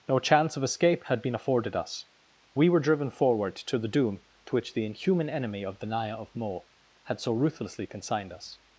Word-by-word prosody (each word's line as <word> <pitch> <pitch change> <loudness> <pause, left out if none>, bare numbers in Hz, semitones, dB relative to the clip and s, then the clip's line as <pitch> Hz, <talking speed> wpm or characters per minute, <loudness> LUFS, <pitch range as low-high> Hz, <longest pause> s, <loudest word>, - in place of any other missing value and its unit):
No 130 -1 +4
chance 155 +3 +5
of 135 - -3
escape 170 +5 +3
had 125 -4 0
been 125 -1 -2
afforded 120 +1 0
us. - - -4 0.5
We 150 +5 +6
were 175 -1 +6
driven 150 -2 +2
forward 110 - +2
to 130 - -2
the 115 -1 -3
doom 110 -4 +1 0.2
to - - -3
which - - -1
the 115 - -1
inhuman 155 - 0
enemy 120 -10 -4
of 95 0 -7
the - - -8
Naya 110 0 -3
of 110 -2 -13
Mo 105 -6 -6 0.4
had - - -5
so - - -2
ruthlessly 125 - -1
consigned 95 -4 -5
us. - - -14
120 Hz, 205 wpm, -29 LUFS, 110-150 Hz, 0.5 s, We